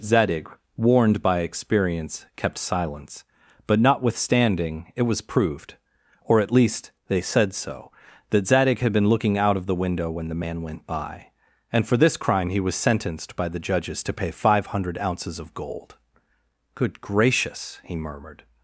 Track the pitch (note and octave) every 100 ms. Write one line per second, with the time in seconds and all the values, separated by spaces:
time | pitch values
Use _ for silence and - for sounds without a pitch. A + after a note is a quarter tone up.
0 | G#2 A2+ G2+ E2 D2 - _ - A2+ B2
1 | A2 G2+ F#2+ F2+ E2+ - - G#2+ F#2 E2
2 | D#2 - - - G2+ - - F2+ E2+ -
3 | C#2 - _ _ _ _ - G#2+ B2+ C3+
4 | B2 - - B2 A#2 F2+ E2 D#2 E2+ -
5 | A#2+ A2 - C#3 F2+ C#2+ - - _ _
6 | _ _ - A2+ G2 B2 A2+ - - _
7 | _ F#2+ - B2+ G2+ - - C2+ - _
8 | - - _ G#2 F#2+ C3 C3+ A#2+ A#2 G#2
9 | G2+ A2+ G#2+ G2+ G#2 G2 F#2+ F2+ F#2 F2
10 | E2 E2 E2 E2 E2+ E2 E2 - - D#2+
11 | D2 E2 - _ _ _ _ A#2 A2 A#2+
12 | D#3+ - - G2 F2+ G2 F#2 - - A2
13 | F#2+ E2 - - F2 E2+ D#2+ F2+ E2 D2+
14 | - - F2+ - A2 G#2 G2+ G2+ F2+ F2
15 | G2+ F2 G2+ E2 E2 - - - - -
16 | _ _ _ _ _ _ _ - A#2 -
17 | - G2+ B2 B2 - - - - - E2+
18 | D#2 C#2+ D2 C#2+ _ _